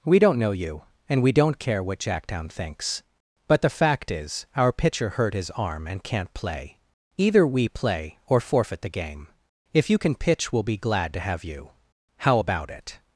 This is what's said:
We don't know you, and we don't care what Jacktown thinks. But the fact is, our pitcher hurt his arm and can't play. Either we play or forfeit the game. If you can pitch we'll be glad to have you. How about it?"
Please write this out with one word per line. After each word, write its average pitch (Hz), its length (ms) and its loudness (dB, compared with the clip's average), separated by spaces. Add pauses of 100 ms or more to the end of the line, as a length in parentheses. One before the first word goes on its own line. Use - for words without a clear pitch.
We 170 140 6
don't 196 220 6
know 110 120 2
you, 82 300 -6 (260)
and 135 140 2
we 131 100 6
don't 147 280 4
care 104 240 -2
what 95 160 -6
Jacktown 82 520 -6
thinks. - 520 -8 (440)
But 156 140 4
the 143 80 2
fact 151 400 0
is, 76 460 -8
our 127 160 4
pitcher 135 380 -2
hurt 107 260 -2
his 92 160 -6
arm 80 340 -6
and 92 180 -10
can't - 300 -6
play. 76 440 -10 (400)
Either 202 280 6
we 127 240 0
play 82 560 -6
or 123 140 2
forfeit 117 420 -2
the - 80 -8
game. 76 380 -10 (460)
If 156 160 2
you 208 100 4
can 147 180 0
pitch - 380 0
we'll 113 80 2
be 104 160 -2
glad 92 360 -2
to 90 60 -4
have 87 240 -6
you. 78 280 -12 (480)
How 127 200 4
about 90 320 -2
it?" - 300 -16 (160)